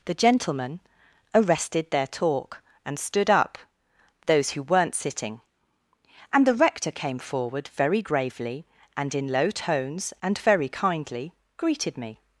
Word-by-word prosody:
The 175 - -2
gentlemen 170 - +2 0.6
arrested 165 -5 +3
their 135 -2 +1
talk 145 -2 -3 0.2
and 140 +2 -6
stood 200 +6 0
up, 205 - +5 0.7
those 150 -4 +4
who 145 - -6
weren't 175 +3 +3
sitting, 115 -6 -4 0.9
and 275 -1 +6
the 255 - +6
Rector 275 - +3
came 135 -4 -5
forward 130 +1 -5
very 145 +11 +1
gravely, 130 - -3 0.3
and 140 -1 -3
in 140 -1 -2
low 130 +8 +2
tones, 155 -1 -3
and 195 +2 0
very 195 -12 +3
kindly, 150 -5 -3 0.2
greeted 290 - -1
me. 110 -3 -11
150 Hz, 135 wpm, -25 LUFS, 135-190 Hz, 0.9 s, and